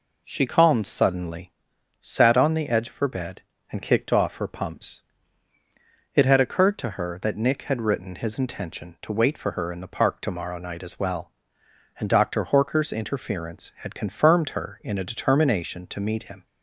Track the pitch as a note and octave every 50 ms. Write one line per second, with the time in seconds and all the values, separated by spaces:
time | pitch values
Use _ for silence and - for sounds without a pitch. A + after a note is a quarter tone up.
0 | _ _ _ _ _ - - - C#3 - - - E3 E3 C#3+ A2+ G2+ - - -
1 | A2+ G2 F#2 F2+ F2+ E2+ E2+ E2 F#2 _ _ _ _ _ _ _ _ _ _ _
2 | _ - - - B2 A#2 A#2+ B2+ C#3 D#3 D#3+ D#3+ D3+ C#3 A#2 A2+ A#2 - - -
3 | D3 B2+ - F2+ E2+ F2 F#2 - _ _ _ _ _ _ - G2 - - C3 A2+
4 | - - B2 G#2+ F#2 E2 - - G#2 F#2+ - - G2+ E2+ E2 - - - - -
5 | _ _ _ _ _ _ _ _ _ _ _ _ _ _ _ _ _ _ _ _
6 | _ _ _ D3 C3 C3 C#3 C3 C3 - - - F#3 G3+ G3+ - - A2 F#2+ -
7 | F2+ F2 F2 F#2 - A2 F2 G#2 A2+ B2+ C#3 - - - C#3 A#2+ A2+ A2 G2 -
8 | F#2+ F#2 F2+ - - A2 - - C3 B2 - - F#2+ E2 - - - F2 E2+ _
9 | - - G#2 G#2+ A2+ C#3 D3+ - - G#2 - - E2+ F2 F2 F2 F#2 - - -
10 | A#2 G2+ - _ - G#2+ F2+ F2+ E2+ F2+ F2+ F2 F2+ F2 E2+ F2 F2+ F2 - _
11 | G2+ F#2 F2+ E2+ E2 _ _ _ _ _ _ _ _ _ _ _ _ _ _ -
12 | A2 G2 - G#2 G#2+ - - A2 F#2 - - C#3 C#3 - - D#3 D3 - - A2
13 | G#2+ - - C3 - - G#2 F2 E2 E2 E2 - - - _ - - G#2 - -
14 | A2 G2 - - - D#3 E3+ F3 D#3 - - - E2 F2+ - _ - C#3 G#2 G2
15 | F#2 - - - - - C3+ C#3+ D#3 C#3+ A2 F2+ E2+ - - F2 F#2 - - G#2
16 | G2+ G#2+ A2 A2 - - G2+ G2 _ _ _ _